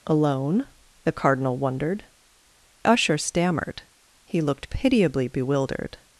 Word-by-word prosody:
"Alone?" 150 - +2 0.4
the 160 - +2
cardinal 135 -4 +1
wondered. 140 +9 -3 0.8
Usher 225 -9 +5
stammered. 175 0 -1 0.4
He 175 - -3
looked 145 -3 -2
pitiably 175 - +2
bewildered. 135 +1 -3
150 Hz, 95 wpm, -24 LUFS, 135-175 Hz, 0.8 s, Usher